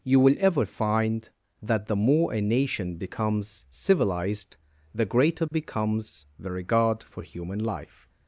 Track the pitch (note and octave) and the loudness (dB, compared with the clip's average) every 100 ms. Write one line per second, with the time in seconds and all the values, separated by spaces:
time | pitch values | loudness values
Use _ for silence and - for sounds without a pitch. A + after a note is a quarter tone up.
0 | C3 C3 C3+ C#3+ F#3+ D#3+ G#2 - A2 A2 | 4 6 6 6 2 2 -2 -2 0 2
1 | A2 A2 - _ _ _ G#2+ A2 G#2+ G2+ | 0 -2 -6 _ _ _ -2 -2 0 0
2 | A2 D#3 E3 A2 G#2 A#2+ C#3 - F#2 E2+ | 2 2 2 0 0 2 0 -2 -6 -6
3 | F#2+ - A2 G#2+ G2 - - - - F3+ | -8 -2 0 0 -2 -8 -10 -6 0 2
4 | G#2 F2 F#2+ G#2 - - _ _ _ G#2+ | 2 0 -2 -4 -8 -16 _ _ _ -4
5 | G#2+ A#2+ D#3 E3 D#3+ D#3 - A2+ G#2+ A2 | 0 2 2 0 -4 -4 -4 -2 0 0
6 | G#2+ - - - F#2 F2+ F2+ A2+ A2+ A2 | -4 -12 -16 -12 -6 -6 0 2 2 -2
7 | - - F2 F2 E2+ G2+ A2 F2 C#2+ - | -6 -12 -10 -8 -6 -4 -4 -4 -10 -20
8 | - _ | -20 _